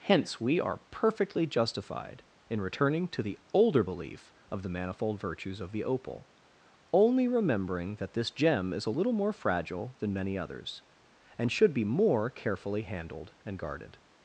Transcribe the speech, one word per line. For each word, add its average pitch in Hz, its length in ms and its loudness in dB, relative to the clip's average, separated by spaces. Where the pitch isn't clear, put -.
Hence - 360 4
we 131 180 2
are - 180 -2
perfectly 202 560 0
justified - 760 -4
in 113 100 -2
returning 143 500 0
to - 120 -4
the 98 180 -4
older 175 320 6
belief 87 500 -6
of 98 100 -4
the 92 80 -6
manifold 92 500 -4
virtues 95 400 -6
of 92 120 -10
the 107 120 -4
opal, 101 460 -4
only 247 340 6
remembering 101 680 0
that - 180 -8
this 117 160 -2
gem 123 440 2
is 104 120 -4
a 110 60 0
little 190 240 0
more 196 180 0
fragile 90 680 -2
than 107 120 -2
many 95 260 -2
others - 440 -8
and 120 120 0
should 196 240 4
be 117 120 0
more 131 440 2
carefully 104 520 -4
handled 80 540 -10
and 98 120 -6
guarded. 71 420 -10